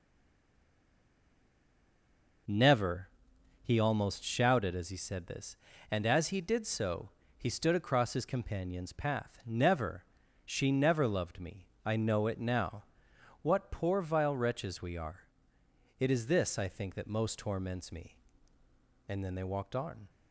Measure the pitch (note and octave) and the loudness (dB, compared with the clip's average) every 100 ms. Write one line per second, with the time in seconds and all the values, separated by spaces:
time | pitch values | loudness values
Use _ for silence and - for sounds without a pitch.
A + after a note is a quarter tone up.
0 | _ _ _ _ _ _ _ _ _ _ | _ _ _ _ _ _ _ _ _ _
1 | _ _ _ _ _ _ _ _ _ _ | _ _ _ _ _ _ _ _ _ _
2 | _ _ _ _ - G#2 C3 B2 F#2+ F2 | _ _ _ _ 0 6 8 8 4 -2
3 | F#2+ - - - - _ - A2+ A2 G#2+ | -10 -20 -20 -20 -20 _ 2 4 4 4
4 | G2+ - - - B2 B2+ F#2+ F2+ E2+ F#2 | 0 -2 -6 2 4 4 2 -2 -6 -8
5 | - F#2+ E2+ - - - - - - G#2+ | -6 -8 -8 -12 -12 -18 -20 -20 -4 0
6 | G#2+ C#3+ D#3 G3 F3 A#3 A3 - G2 F2 | 4 2 2 -4 -2 -2 -2 -2 -2 -2
7 | - _ _ - B2 - E3 E3+ - B2+ | -8 _ _ -6 -4 0 2 2 2 0
8 | A#2+ C3 - B2+ - G2+ F#2 F2+ F2+ - | 2 -2 -2 -4 -4 -4 -4 -6 -8 -6
9 | D3 C3+ - - A#2 A2+ D3 F3 G2 F2 | -4 -4 -8 -16 -4 4 4 4 0 -6
10 | - _ _ _ - - C3+ C#3 D3 D#3+ | -16 _ _ _ -10 -2 2 4 4 4
11 | B2 G2 - - E2+ F#2+ - _ G#2+ A2 | 2 0 -2 -8 -12 -12 -20 _ -2 0
12 | A2 G#2+ G#2+ - A#2 A#2+ F#2 G#2 - _ | 2 2 2 0 0 0 0 -6 -18 _
13 | _ - - - D3 G3 - - E3+ G3 | _ -20 -20 -6 0 0 -2 -2 0 0
14 | D#3+ D#3+ D3 C#3 A#2+ - F#2+ - F2+ E2+ | 0 2 2 2 0 0 -6 -6 -6 -6
15 | D#2 E2 _ _ _ _ _ _ _ _ | -6 -10 _ _ _ _ _ _ _ _
16 | C3+ B2+ A2+ E3+ A#2+ - F#2+ - G2 G2+ | 0 0 2 2 2 -2 -6 -4 -8 -6
17 | - G#2+ A2 - G#2 G2 F#2 F#2 - E2 | -4 -2 -2 -2 -4 -4 -4 -6 -10 -14
18 | E2+ - _ _ _ _ - _ _ _ | -14 -20 _ _ _ _ -20 _ _ _
19 | - G2+ F#2+ F#2 F#2 G2 G2 B2+ D#3+ A2 | -8 -4 -2 -4 -2 -4 -4 -6 -6 -10
20 | G2+ _ _ | -18 _ _